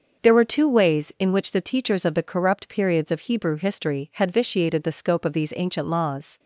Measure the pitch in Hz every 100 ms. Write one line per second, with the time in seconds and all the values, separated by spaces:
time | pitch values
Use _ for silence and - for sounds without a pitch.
0 | _ _ 233 233 233 - 302 233 180 151
1 | 151 - 190 196 - 190 - 254 247 190
2 | 170 156 - 180 185 196 - - 196 165
3 | 151 160 - 233 170 156 196 202 156 139
4 | 143 - 185 226 247 196 165 160 160 -
5 | - 170 165 156 151 - 180 175 147 170
6 | 160 139 - -